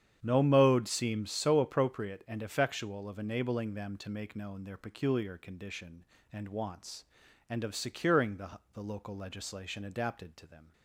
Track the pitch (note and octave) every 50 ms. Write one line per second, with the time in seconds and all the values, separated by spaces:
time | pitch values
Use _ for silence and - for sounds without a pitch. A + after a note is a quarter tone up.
0 | _ _ _ _ - A2+ B2 C3+ C#3 C#3+ C#3 C#3 C3+ C3+ C3 B2 A2 - - -
1 | B2 A2+ A2 G#2+ G#2 G2+ - - - D3+ D#3 D3+ C3 - - C#3+ C3 B2+ - -
2 | G#2+ G2 G2 G2 - - A2+ G#2+ A2 G#2 - - C#3 C3 - - A#2 G#2 G2 G2+
3 | G2+ G#2 G2+ G#2 G#2 G#2+ A2+ B2 B2+ B2 A#2+ A#2 A2+ G#2+ G2+ G#2 G2+ G2+ G2+ G2
4 | - G#2 G#2 G#2+ G#2+ G#2 - G#2 G#2 G2+ G2 F#2+ F#2+ G2 G2 - - G#2+ - -
5 | C#3+ C#3 C3 B2 G#2+ G2 F2+ F2 - - F#2 F2+ G2 G2 - - - E2+ E2 F2
6 | F2 _ _ _ _ _ - G#2 G#2 G2 G2 G#2+ A2 G2+ F2 F2+ - - - -
7 | - _ _ _ _ - _ _ _ _ A#2 A#2 A#2 G#2+ G2 - - B2 - -
8 | - E3+ E3+ D3+ B2+ G#2+ G2+ F2+ G2 F#2 - - _ _ _ G#2+ G2+ G#2 G#2 G2
9 | - - G2+ G2 G2 F#2 - G2 - - - F#2+ F#2+ F2+ - G#2+ G2+ G2+ F#2+ A#2+
10 | A#2 A#2 - - F#2+ E2 D#2 - - - E2 D#2 D#2 E2 _ _